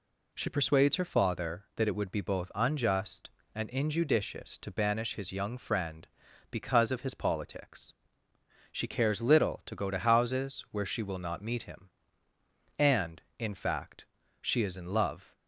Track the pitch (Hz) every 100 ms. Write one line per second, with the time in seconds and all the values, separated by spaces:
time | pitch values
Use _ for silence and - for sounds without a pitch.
0 | _ _ _ - - 143 - 139 143 -
1 | 180 120 95 90 82 95 _ - 107 98
2 | 98 107 98 95 90 101 123 151 117 95
3 | 98 - - _ _ 107 110 131 151 151
4 | 151 113 - - - - - 98 104 104
5 | 117 - 95 95 101 123 - 101 82 80
6 | - _ - - _ 110 - 123 113 123
7 | 135 - 95 80 76 - - - - _
8 | _ _ _ _ _ _ _ - 120 -
9 | 110 104 117 151 101 78 - 90 98 95
10 | 117 117 120 131 135 - - 104 98 -
11 | 98 92 87 85 107 120 - 71 92 _
12 | _ _ _ _ _ _ _ - 147 120
13 | 82 82 _ - 110 101 92 76 - -
14 | - _ _ _ - 127 101 92 87 104
15 | 90 85 - _